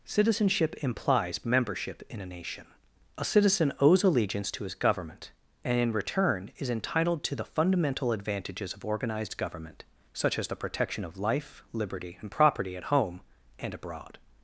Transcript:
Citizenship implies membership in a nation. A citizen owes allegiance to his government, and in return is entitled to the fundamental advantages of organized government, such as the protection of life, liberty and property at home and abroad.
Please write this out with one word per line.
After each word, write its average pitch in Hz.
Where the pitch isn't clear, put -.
Citizenship 202
implies 117
membership 117
in 107
a 98
nation. 90
A 147
citizen 190
owes 170
allegiance 113
to -
his 95
government, 98
and 123
in 120
return 107
is 123
entitled 160
to -
the 110
fundamental 156
advantages 101
of 92
organized 107
government, 82
such -
as 107
the -
protection -
of 85
life, 113
liberty 95
and 107
property 98
at 90
home 98
and 101
abroad. 85